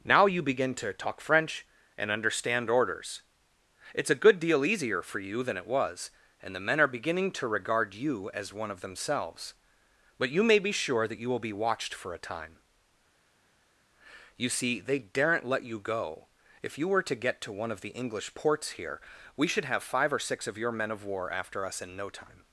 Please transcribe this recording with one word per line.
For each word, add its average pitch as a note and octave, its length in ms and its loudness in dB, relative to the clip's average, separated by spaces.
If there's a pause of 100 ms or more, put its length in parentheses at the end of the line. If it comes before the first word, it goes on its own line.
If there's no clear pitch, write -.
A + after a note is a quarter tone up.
Now D3+ 220 10
you F3+ 160 2
begin C3 340 0
to G#2+ 180 -4
talk - 280 -6
French D#3 460 2 (300)
and G#2 120 -4
understand A2 600 0
orders G#2 520 0 (720)
it's - 160 -2
a C#3 140 4
good G#3 160 10
deal D#3+ 240 4
easier C#3 380 0
for - 180 -8
you G2 240 -4
than A2+ 140 -2
it F2+ 100 -8
was, G2+ 440 -2 (300)
and F#2+ 140 -8
the F#2 60 -6
men A#2+ 180 0
are D3 80 8
beginning D#3 440 0
to C#3 160 -4
regard G#2+ 460 0
you A2 400 -4
as G2 200 -6
one G#2 180 -6
of F#2+ 80 -8
themselves; F#2+ 760 -4 (640)
but B2+ 140 0
you D#3+ 100 2
may A3 160 8
be G3+ 140 2
sure A#2 360 2
that G#2+ 120 -6
you A#2 100 -4
will B2 100 2
be A2 140 -4
watched A2 400 0
for F2+ 220 -8
a - 100 -14
time. D#2+ 360 -10 (1700)
You A#2+ 140 0
see, A#2+ 300 0
they C#3 200 0
daren't C#3+ 460 2
let B2+ 180 0
you A2+ 160 -6
go. F#2+ 500 -4 (340)
If A#2 160 -8
you D#3 80 -2
were F#3+ 160 4
to - 120 -2
get A#2+ 280 -2
to A2 100 -10
one A2+ 180 -4
of G#2 100 -6
the G#2+ 80 -10
English A2 440 -6
ports - 380 0
here D2+ 280 -8 (380)
we C#3+ 100 4
should F#3 180 0
have A#2+ 180 0
five C#3+ 280 2
or B2+ 80 0
six - 280 -4
of G#2 100 -6
your A#2 140 -2
men A2 180 -2
of G2+ 160 -6
war F#2+ 260 -4
after F#2 360 -4
us - 160 -8
in F2+ 120 -12
no G2 140 -8
time. - 440 -18